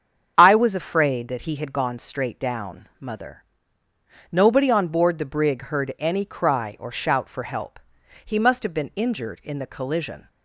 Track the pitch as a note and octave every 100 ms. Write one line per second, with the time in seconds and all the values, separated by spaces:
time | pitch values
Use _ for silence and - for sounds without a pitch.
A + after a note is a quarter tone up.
0 | _ _ _ - F3+ G#3+ A#3 F#3+ - E3
1 | D3 B2+ A#2+ B2 - C#3+ C#3+ C#3 B2+ B2
2 | - - B2+ - C3 A#2+ G2+ E2+ - _
3 | C3 G#2+ D2 C2+ _ _ _ _ _ _
4 | _ - - E3+ G#3 B3 C#4 A3 F3 E3
5 | F3 D#3+ C#3 D3 D3+ B2+ - D3 C3+ -
6 | D#3 F#3+ G3+ - E3 C3 G#2+ - A#2+ -
7 | D#3+ C3+ - - A#2+ A#2+ - - _ _
8 | _ - - G#3+ A#3 B3 G3 D#3+ C#3+ -
9 | A#3+ A3 A2+ F2+ - C#3+ C3+ - C3 E3
10 | D#3 D#2+ _ _